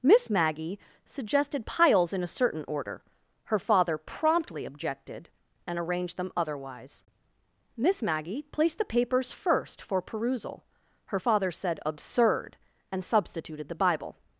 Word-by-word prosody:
Miss 390 - +8
Maggie 165 0 +1 0.3
suggested 280 0 -1
piles 200 - +5
in 185 -2 -1
a 175 - -3
certain 195 - +1
order: 145 -3 -5 0.4
her 215 -2 +1
father 180 -6 +3
promptly 310 - 0
objected, 140 -1 -7 0.4
and 175 0 -3
arranged 175 0 -2
them 180 0 -4
otherwise. 140 -4 -5 0.7
Miss 310 +7 +3
Maggie 200 - -2
placed 310 +1 +2
the 435 - 0
papers 250 0 +1
first - - 0
for 190 -3 -1
perusal: 230 +5 -4 0.4
her 195 - -2
father 195 -1 +2
said 170 -2 -2
"Absurd!" 210 +9 +1 0.3
and 185 -1 -2
substituted 160 - -1
the 170 +2 -7
Bible. 175 -5 +1
185 Hz, 135 wpm, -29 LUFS, 160-240 Hz, 0.7 s, Miss